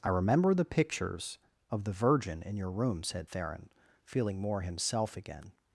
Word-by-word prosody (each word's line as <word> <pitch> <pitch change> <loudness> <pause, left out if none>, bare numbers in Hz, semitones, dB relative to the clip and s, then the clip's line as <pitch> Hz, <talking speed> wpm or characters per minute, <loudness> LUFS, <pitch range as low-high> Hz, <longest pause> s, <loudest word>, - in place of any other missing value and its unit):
"I 100 - +1
remember 130 - +5
the 175 -2 +3
pictures 155 -1 -1 0.3
of 105 -2 -2
the 105 - -3
Virgin 105 - +3
in 100 +3 -7
your 95 -2 -4
room," 110 -4 -1
said - - -4
Theron, - - -7 0.3
feeling 105 -7 -2
more 105 -1 -1
himself 95 +5 -1
again. - - -12
105 Hz, 165 wpm, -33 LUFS, 95-130 Hz, 0.3 s, remember